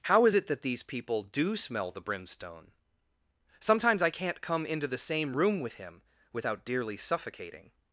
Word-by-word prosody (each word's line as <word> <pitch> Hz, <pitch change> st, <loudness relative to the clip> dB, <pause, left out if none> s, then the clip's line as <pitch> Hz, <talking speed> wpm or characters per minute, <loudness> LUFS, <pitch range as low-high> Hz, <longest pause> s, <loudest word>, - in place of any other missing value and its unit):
How 215 Hz, +5 st, +8 dB
is 220 Hz, -2 st, +7 dB
it 200 Hz, -, +4 dB
that 145 Hz, -, -2 dB
these 125 Hz, -2 st, -2 dB
people 120 Hz, -4 st, -4 dB
do 150 Hz, -, 0 dB
smell 110 Hz, -, -3 dB
the 95 Hz, -, -11 dB
brimstone? 90 Hz, -2 st, -8 dB, 0.9 s
Sometimes 220 Hz, -2 st, +5 dB
I 165 Hz, -, +6 dB
can't 175 Hz, +2 st, -4 dB
come 165 Hz, -2 st, -1 dB
into 155 Hz, -2 st, -2 dB
the 125 Hz, -2 st, -4 dB
same 155 Hz, -5 st, -1 dB
room 200 Hz, +3 st, +3 dB
with 115 Hz, -3 st, -6 dB
him -, -, -15 dB, 0.3 s
without -, -, -3 dB
dearly 120 Hz, -4 st, -2 dB
suffocating." 425 Hz, -, -5 dB
150 Hz, 175 wpm, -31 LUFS, 120-190 Hz, 0.9 s, How